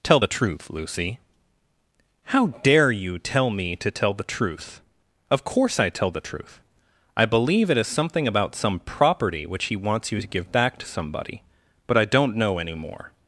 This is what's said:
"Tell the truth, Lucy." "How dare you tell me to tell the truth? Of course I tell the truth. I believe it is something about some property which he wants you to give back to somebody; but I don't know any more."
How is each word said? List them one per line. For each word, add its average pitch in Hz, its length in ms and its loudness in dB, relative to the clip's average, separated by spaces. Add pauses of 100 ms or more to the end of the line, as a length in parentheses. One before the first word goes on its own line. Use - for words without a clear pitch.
"Tell 151 160 6
the 123 100 4
truth, - 440 -4
Lucy." 85 480 -6 (1040)
"How 262 220 2 (160)
dare 143 280 6
you 92 280 -4
tell 131 320 0
me 90 260 -4
to - 140 -4
tell 101 220 0
the 101 100 -8
truth? - 580 -6 (500)
Of - 140 0
course - 340 0
I 98 100 2
tell 92 220 -2
the - 100 -6
truth. - 400 -14 (560)
I 110 80 4
believe 135 440 2
it 143 80 2
is 110 100 0
something 156 400 -2
about 101 280 0
some 98 240 0
property 98 680 0
which 92 200 -6
he 110 120 -4
wants 107 340 -2
you 104 100 -2
to 98 60 -8
give 90 240 -6
back 123 280 2
to - 80 -12
somebody; - 560 -8 (440)
but 120 100 2
I 107 80 6
don't 131 320 2
know 101 220 2
any 82 160 -6
more." - 380 -12 (140)